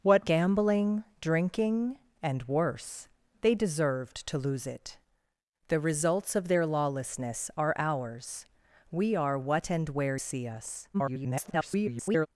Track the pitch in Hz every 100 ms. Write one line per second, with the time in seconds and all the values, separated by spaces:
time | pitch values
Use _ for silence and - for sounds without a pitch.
0 | 196 202 - 160 180 202 208 208 208 214
1 | - _ 160 165 180 - 220 226 240 269
2 | _ _ 156 131 123 143 165 107 - -
3 | - _ _ _ 220 226 214 151 147 131
4 | 123 - - 147 139 135 131 123 - -
5 | _ _ _ _ _ _ _ 160 160 151
6 | 165 185 - 208 180 180 160 151 147 135
7 | 123 - 123 113 - - 156 - 156 143
8 | 120 117 - - - _ _ _ _ 165
9 | 214 202 143 139 131 151 - 170 151 139
10 | 139 135 - 131 120 113 - - - 196
11 | 139 131 135 131 - 165 - 202 208 120
12 | - 185 156